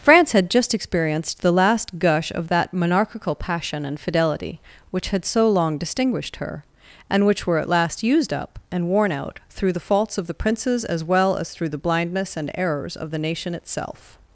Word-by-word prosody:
France 310 +2 +9
had 190 -5 +4
just 240 +4 +3
experienced 165 -6 -2
the 180 - +5
last 185 0 +3
gush 160 -3 +2
of 170 -1 -5
that 175 +1 +1
monarchical 185 0 0
passion 155 -4 -4
and 145 +2 -6
fidelity 165 -1 -1 0.3
which 185 -1 -4
had 195 -4 -1
so 225 +3 +3
long 165 -7 +2
distinguished 255 - -2
her, - - -8 0.4
and 200 +1 +3
which 205 -1 +2
were 170 -3 +2
at - - -4
last 170 0 +2
used 270 +6 +2
up - - -7
and 180 -1 -2
worn 205 +2 +3
out 140 - -6
through 190 -2 0
the 175 - -4
faults 205 +4 0
of 200 - -2
the 170 - -6
princes 230 +4 -1
as 170 -7 -3
well 185 +2 +3
as 165 - -5
through 165 -2 -4
the 150 - -6
blindness 170 +4 -1
and 155 -3 -5
errors 170 -3 -3
of 160 -1 -9
the 160 - -4
nation 165 +3 -3
itself. 170 - -9
175 Hz, 195 wpm, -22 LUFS, 165-205 Hz, 0.4 s, France